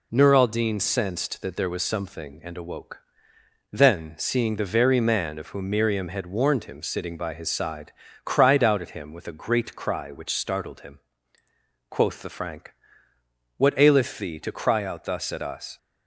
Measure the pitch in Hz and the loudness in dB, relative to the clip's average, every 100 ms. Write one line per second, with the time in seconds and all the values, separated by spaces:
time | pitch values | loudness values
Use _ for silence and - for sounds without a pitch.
0 | _ 117 143 139 123 117 113 104 - - | _ 6 8 8 6 2 0 0 0 0
1 | 101 90 - - 95 90 92 87 - 104 | 0 -2 -6 -6 -6 -2 -2 -2 -2 -2
2 | 98 - 73 73 82 87 85 78 - - | -4 -8 -12 -10 -12 -10 -8 -10 -10 -20
3 | _ _ _ _ _ _ _ 107 135 90 | _ _ _ _ _ _ _ 4 4 4
4 | 80 80 - 127 113 107 98 113 127 127 | -6 -6 -2 0 0 -2 0 2 4 4
5 | 113 110 80 76 - 98 95 107 110 98 | 4 2 0 -6 -8 -6 -2 0 0 0
6 | 90 95 87 101 139 135 - 71 - 104 | -4 -6 -6 0 0 0 -4 -12 -6 -6
7 | 85 82 85 80 82 - 85 78 76 _ | -6 -6 -6 -6 -6 -4 -4 -6 -14 _
8 | - - - - 131 143 117 104 85 85 | -20 -16 -4 4 6 6 4 2 -2 -10
9 | 76 82 87 78 - 120 117 - - 85 | -10 -10 -12 -12 -2 0 0 -6 -4 -4
10 | 71 71 - - - 98 85 69 73 73 | -6 -12 -6 -6 -4 -4 -6 -12 -16 -18
11 | _ _ _ _ _ _ _ _ _ - | _ _ _ _ _ _ _ _ _ 0
12 | 107 - 92 - 90 78 - _ _ _ | 0 0 -12 -8 -8 -8 -16 _ _ _
13 | _ _ _ _ _ _ 139 135 147 139 | _ _ _ _ _ _ 2 6 6 6
14 | 127 - 95 78 - - - 110 98 85 | 2 -4 -6 -6 -8 -2 0 0 -2 -6
15 | - 90 - 76 73 67 - - _ _ | -6 -4 -4 -6 -6 -8 -14 -18 _ _